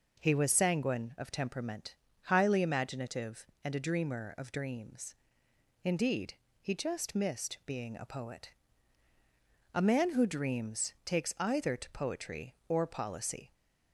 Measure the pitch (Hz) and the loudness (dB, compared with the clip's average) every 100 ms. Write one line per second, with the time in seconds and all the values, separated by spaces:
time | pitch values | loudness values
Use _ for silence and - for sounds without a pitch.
0 | _ _ 160 147 143 - 185 165 131 123 | _ _ 2 4 4 4 4 4 0 0
1 | 117 - 127 - 127 131 120 107 - - | -4 -8 -8 -4 -4 -4 -6 -8 -12 -18
2 | _ _ - 185 202 196 175 139 131 131 | _ _ 2 6 6 6 4 2 0 -4
3 | 127 123 113 113 - _ 143 139 143 170 | -4 -4 -4 -8 -18 _ -4 -2 0 0
4 | 160 120 107 - 123 143 135 120 107 - | 0 -2 -6 -8 -6 -4 -4 -6 -10 -12
5 | - - _ _ _ _ _ _ 180 170 | -14 -14 _ _ _ _ _ _ 0 2
6 | 247 156 90 - _ _ - 190 311 339 | 2 2 -4 -12 _ _ -4 -2 -2 -2
7 | - 202 196 123 - - - 131 117 113 | 0 0 0 -2 -8 -8 -6 -6 -6 -8
8 | - 139 117 - - _ _ _ _ _ | -8 -8 -8 -10 -16 _ _ _ _ _
9 | _ _ _ _ _ _ _ 165 190 247 | _ _ _ _ _ _ _ 4 6 6
10 | 349 254 226 147 139 123 110 110 - - | 4 4 2 2 0 0 -2 -4 -6 -6
11 | - 170 - - 190 285 175 120 - - | -2 0 0 -2 0 2 0 -2 -6 -4
12 | 135 90 - 80 127 _ _ 165 165 - | -2 -2 -6 -8 -10 _ _ 0 2 -2
13 | 107 87 - - 139 _ _ _ _ | -4 -4 -6 -6 -14 _ _ _ _